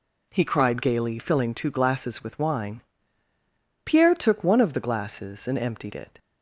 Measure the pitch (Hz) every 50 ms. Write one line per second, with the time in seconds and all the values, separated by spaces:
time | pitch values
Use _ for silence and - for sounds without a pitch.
0 | _ _ _ _ _ _ - - 170 - - 151 135 123 120 123 - 135 120 117
1 | 117 117 113 113 - - 165 139 123 117 117 - - 151 131 131 127 131 131 131
2 | - 127 113 - - 110 - - 147 160 151 120 104 101 107 120 _ _ _ _
3 | _ _ _ _ _ _ _ _ _ _ _ _ _ _ _ _ _ - - 311
4 | 330 339 349 - - 226 208 - - 170 208 247 233 165 131 131 - 120 117 107
5 | 101 101 - - 104 98 101 - - 123 131 135 120 123 110 - - 104 - -
6 | - - _ - _ _ _ _